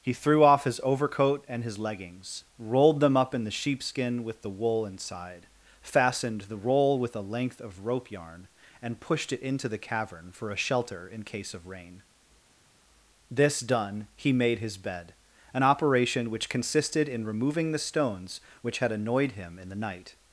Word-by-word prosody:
He 125 - -2
threw 150 +5 +5
off 145 -1 +9
his 125 -4 -2
overcoat 140 +1 +2
and 120 -1 -6
his 115 -3 -7
leggings; 95 -4 -8
rolled 135 +7 +5
them 145 -2 +6
up 130 +1 +3
in 120 - -2
the 105 - -6
sheepskin 125 -1 -2
with 115 0 -9
the 105 - -8
wool 110 +3 -1
inside, 90 -2 -11 0.3
fastened 125 -4 +1
the 105 +2 -11
roll 135 +5 +3
with 120 -1 -3
a 105 - -5
length 120 +5 -5
of 100 -3 -14
rope 125 +1 -3
yarn, 85 -2 -15 0.3
and 115 -2 -7
pushed 160 -2 -2
it 130 - -4
into 135 0 -3
the 110 - -5
cavern 100 -6 -6
for 110 +4 -9
a 100 - -7
shelter 120 -4 -1
in 110 +3 -12
case 105 -1 -9
of 90 0 -15
rain. 90 0 -16 1.3
This 145 +1 +4
done, 105 -4 -2
he 140 +5 +1
made 120 -2 +3
his 110 -3 -7
bed 90 -3 -9 0.4
an 130 +1 +1
operation 130 -4 +4
which 110 0 -3
consisted 150 +4 +1
in 120 -4 -5
removing 145 +9 -1
the 155 - 0
stones 115 - -2 0.2
which 120 -1 -4
had 120 -3 +1
annoyed 120 +6 0
him 90 -4 -13
in 95 -1 -16
the 95 - -12
night. 100 -4 -8
115 Hz, 180 wpm, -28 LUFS, 100-135 Hz, 1.3 s, off